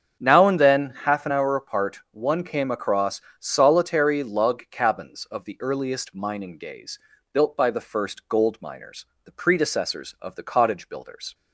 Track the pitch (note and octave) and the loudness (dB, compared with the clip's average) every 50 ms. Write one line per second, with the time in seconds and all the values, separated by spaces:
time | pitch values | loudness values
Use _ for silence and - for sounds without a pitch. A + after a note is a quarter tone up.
0 | _ _ _ _ A#2+ C3 C#3+ E3+ F#3+ G3+ F#3+ D#3+ C#3+ C#3 C#3 C#3 C#3+ C3+ A#2+ - | _ _ _ _ 4 6 8 8 8 6 6 6 6 6 6 4 0 -4 -10 -4
1 | - D3 D3 D3 - D3+ C#3 C#3 C#3 C#3 C#3 C3+ - _ - G2+ G2 G2 - - | 0 0 0 0 0 -2 -2 0 0 0 -2 -2 -4 _ -2 -2 -2 -2 -6 -12
2 | _ _ _ G#2+ A2+ C3+ D#3 F3+ F3 - - D3 C3+ C3 A#2 - - - G2+ G2 | _ _ _ -6 -2 -2 -2 -2 -4 -6 -4 -4 -4 -4 -4 -4 -2 -2 0 0
3 | G2 G2 - - _ - _ _ - - - - C3+ C#3+ D#3+ F3 E3+ - - D#3 | 0 -2 -4 -8 _ -20 _ _ -10 -6 2 4 6 6 6 4 2 0 0 0
4 | D3 D3 D3 D3 C#3 A2+ G2+ G#2 G#2+ A#2+ B2 A#2 - _ - - B2+ A2+ G2+ F#2 | 0 2 0 -2 -4 -4 -2 0 0 0 0 -2 -10 _ -6 0 0 0 0 0
5 | D#2+ C2 C2+ - - _ G#2 G#2 F#2 - F#2+ _ B2+ C3 C#3 C#3 C3+ C3 C3 B2+ | -10 -16 -16 -18 -16 _ -12 -12 _ -12 -12 _ -6 -6 -4 -4 -4 -6 -6 -8
6 | - - - F#2+ G2 G#2 G#2 G#2 G2 F2+ E2+ D2+ E2 D#2 C2+ A#1+ A1 - - _ | -8 -12 -10 -8 -6 -6 -6 -6 -10 -12 -12 -14 -14 -14 -14 -16 -16 -18 -18 _
7 | _ _ _ _ _ _ _ C#3 D3+ D3 - - C#3 B2 G#2+ A2+ - - - G#2+ | _ _ _ _ _ _ _ 0 0 0 0 -2 -2 0 -2 -4 -10 -6 -4 -4
8 | G2+ F#2+ - - _ _ A2+ A2 A2 A2+ G#2+ _ - D2 C2+ C2+ - - - - | -4 -4 -8 -16 _ _ 0 2 2 0 -2 _ -14 -14 -14 -16 -18 -20 -20 -20
9 | - _ _ _ _ - _ - - F3 F#3 E3 D3+ - - G2 F2+ - - D2+ | -20 _ _ _ _ -20 _ -2 0 0 2 2 0 -2 -2 -4 -4 -4 -8 -12
10 | C#2 - - _ - F#2+ - - - - - B2+ A#2 A2 G#2 E2 - _ D2+ C2+ | -14 -16 -18 _ -16 -14 -14 -14 -16 -2 2 2 2 2 0 -6 -10 _ -16 -16
11 | - - - _ - - - _ _ _ | -14 -16 -20 _ -18 -18 -18 _ _ _